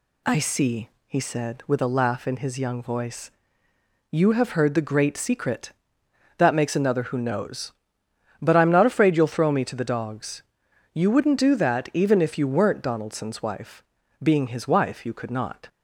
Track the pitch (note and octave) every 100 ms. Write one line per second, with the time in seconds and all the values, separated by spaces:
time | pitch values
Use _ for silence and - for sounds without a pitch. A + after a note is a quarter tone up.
0 | _ _ - A#3+ - - C3+ A#2 A2 _
1 | _ C#3 - B2 A#2 A#2+ - C#3+ B2+ C3
2 | B2 B2 - B2 C3+ B2 C3 B2 A#2 A#2+
3 | A#2+ - - _ _ _ _ _ _ _
4 | _ D#3 G3 A3+ A#3+ E3+ D3 D3 D3+ C#3+
5 | C#3+ - - B3 C#3 A2 - _ _ _
6 | _ _ _ - E3+ D#3 D3 D3+ C3+ B2
7 | A#2+ B2+ A#2 G#2 - - - _ _ _
8 | _ _ _ _ D3 E3 E3 F3 A#3+ -
9 | G3+ E3 D#3 - D#3 C#3 B2+ B2 B2 A#2+
10 | A2 G#2+ - - _ _ _ _ _ D#3
11 | F#3 C4 D4 C#4 C4+ C4+ D3 A#2+ - E3
12 | G3+ G#3 D#3 - C#3 C#3 G3+ C#3 C3 A2+
13 | G#2+ - A2 A2 A2 F#2+ G#2+ - _ _
14 | _ _ C3+ D3+ B2+ A#2 - F#3 A2 -
15 | A#2 - A#2 B2+ G#2 - - _